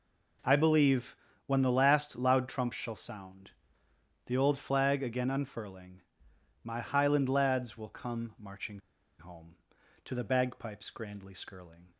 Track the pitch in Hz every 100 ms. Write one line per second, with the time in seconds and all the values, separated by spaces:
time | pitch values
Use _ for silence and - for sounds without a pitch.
0 | _ _ _ _ 127 143 160 156 143 131
1 | - - _ _ - 135 131 123 135 147
2 | - - 127 131 123 - 120 - - 107
3 | - 107 95 95 95 _ _ _ _ _
4 | _ _ - 127 139 143 - 135 139 143
5 | 127 120 127 139 139 - 104 92 92 92
6 | _ _ - _ _ _ 117 117 113 143
7 | 143 147 131 139 135 131 120 113 107 -
8 | 120 117 117 101 101 98 - 101 _ _
9 | _ _ 92 85 82 - _ _ _ _
10 | - 123 107 127 127 - 113 104 - -
11 | 104 101 98 95 - 92 87 85 87